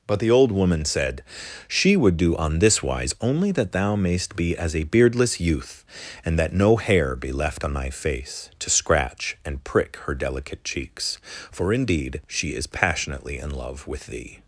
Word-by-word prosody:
But 105 Hz, -1 st, 0 dB
the 115 Hz, +2 st, +2 dB
old 130 Hz, 0 st, +7 dB
woman 90 Hz, -5 st, +1 dB
said, 65 Hz, -4 st, -1 dB, 0.4 s
"She 195 Hz, +2 st, +5 dB
would 95 Hz, -, +4 dB
do 85 Hz, 0 st, +2 dB
on 80 Hz, 0 st, -2 dB
this 110 Hz, +1 st, +6 dB
wise 65 Hz, -2 st, -2 dB
only 155 Hz, -, +1 dB
that 95 Hz, -, -1 dB
thou 100 Hz, +3 st, 0 dB
mayst 90 Hz, -2 st, -1 dB
be 85 Hz, 0 st, -2 dB
as 85 Hz, -2 st, -4 dB
a 80 Hz, -, -1 dB
beardless 120 Hz, +6 st, +4 dB
youth 80 Hz, -6 st, -3 dB, 0.4 s
and 85 Hz, -1 st, 0 dB
that 80 Hz, +1 st, 0 dB
no 100 Hz, +5 st, +5 dB
hair 90 Hz, -, +2 dB
be 65 Hz, +1 st, -8 dB
left 75 Hz, +3 st, -4 dB
on -, -, -3 dB
thy 65 Hz, -1 st, -5 dB
face -, -, -6 dB
to -, -, -6 dB
scratch -, -, +2 dB
and 70 Hz, -1 st, -9 dB
prick -, -, -1 dB
her -, -, -4 dB
delicate 65 Hz, +1 st, -7 dB
cheeks; -, -, -5 dB, 0.3 s
for 90 Hz, -, -2 dB
indeed 90 Hz, -, -1 dB
she -, -, -3 dB
is -, -, -5 dB
passionately 70 Hz, +1 st, -2 dB
in 75 Hz, -, -9 dB
love 65 Hz, +1 st, -10 dB
with -, -, -10 dB
thee. -, -, -12 dB
85 Hz, 185 wpm, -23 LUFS, 70-105 Hz, 0.4 s, old